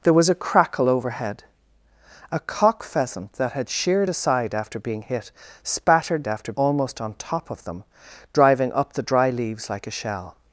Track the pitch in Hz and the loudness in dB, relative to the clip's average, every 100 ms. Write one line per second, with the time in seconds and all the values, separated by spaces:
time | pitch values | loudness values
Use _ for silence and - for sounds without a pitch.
0 | 175 160 170 175 - 196 165 - 127 127 | 6 6 4 0 4 4 4 2 2 2
1 | 123 117 113 110 _ _ _ _ _ _ | -2 -6 -8 -8 _ _ _ _ _ _
2 | _ - - 165 - - 214 - - 156 | _ -20 -8 -8 -8 2 2 2 -4 -2
3 | 127 95 101 - 127 139 120 - - 190 | -2 -4 -12 -4 -4 -2 -6 -4 0 0
4 | 190 165 156 127 113 107 107 110 117 110 | 0 -2 0 0 0 -4 -6 -8 -6 -8
5 | 110 123 - _ - - - - - 165 | -6 -6 -8 _ -20 -14 -10 -2 4 4
6 | - 165 123 110 - 107 139 143 131 - | 2 -4 -2 -6 -6 0 0 2 -2 -6
7 | 110 104 - 165 - - - 87 - _ | -10 -10 -6 -6 -6 -10 -8 -12 -14 _
8 | - - - 151 135 131 131 - 143 - | -20 -20 -4 4 6 6 0 -2 -4 -6
9 | 117 127 131 123 117 107 - 101 - - | 0 2 2 0 -6 -6 -8 -8 -8 -8
10 | 117 98 90 - _ | -6 -8 -10 -20 _